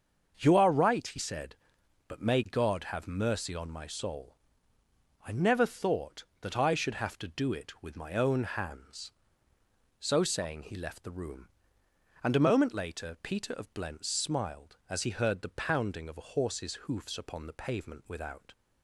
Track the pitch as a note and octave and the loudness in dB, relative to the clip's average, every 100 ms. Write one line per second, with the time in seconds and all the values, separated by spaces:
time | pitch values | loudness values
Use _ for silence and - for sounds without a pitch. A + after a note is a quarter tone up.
0 | _ _ _ - C#3+ F#3 G3 C#3+ F#3+ A#3 | _ _ _ 4 8 10 8 6 4 4
1 | - - - E2 C#2 - _ _ _ _ | -4 -8 -6 -6 -8 -14 _ _ _ _
2 | _ - G#2+ B2+ A#2 B2 A#2 F#2 - E2+ | _ -2 2 2 2 2 2 2 -4 -6
3 | - F#2 A2+ G#2+ - E2+ E2 D#2+ D2+ - | -4 0 0 0 -2 -6 -6 -8 -10 -6
4 | G2 D2 B1 _ _ _ _ _ _ _ | -6 -6 -12 _ _ _ _ _ _ _
5 | _ _ - A2 F#3+ B3 A#3 - G3 A2+ | _ _ -6 2 4 4 2 2 0 0
6 | C#2+ - - _ G2+ A#2 D3 D#3+ - A2 | -2 -14 -20 _ -4 2 2 2 -2 -2
7 | A2+ - F#2+ - C3+ D#2+ - - E2 D#2 | -6 -6 -10 -2 -2 -2 -6 -12 -12 -10
8 | D#2 G2 C3 C3 A2 - F2+ C2+ C2+ - | -4 2 2 2 0 -4 -4 -8 -16 -14
9 | - _ _ _ _ _ _ _ _ _ | -14 _ _ _ _ _ _ _ _ _
10 | - D3 F3 - E2+ D#2 - G2 D#2+ - | 2 2 2 0 -4 -6 -10 -8 -8 -8
11 | F#2 F2+ E2 C2 B1+ _ _ _ _ _ | -12 -8 -8 -10 -16 _ _ _ _ _
12 | _ - B2 C3+ D3+ B3+ C#4+ G#2+ F2+ - | _ -4 2 6 8 8 4 0 -6 -6
13 | E2 E2+ - G2+ - - G#2 - E2+ D2+ | -10 -10 -6 -6 -4 -8 -8 -6 -6 -6
14 | - - - D3+ F#2 C#2+ D2 - _ F#2 | -4 -4 0 -2 -2 -8 -18 -20 _ -4
15 | A#2+ - A#2 F#2+ F2 - - D#3 A2 E2+ | -2 0 0 0 -6 -6 -2 0 0 -4
16 | D#2+ D#2+ - - A#2+ - F2+ - - A2 | -10 -12 -4 -2 -2 -4 -8 -10 -6 -6
17 | - - - E2 D#2 - - A2+ - D2+ | -6 -10 -8 -10 -10 -10 -6 -6 -6 -16
18 | - E2+ D#2 C2+ - - _ _ | -12 -8 -8 -10 -18 -20 _ _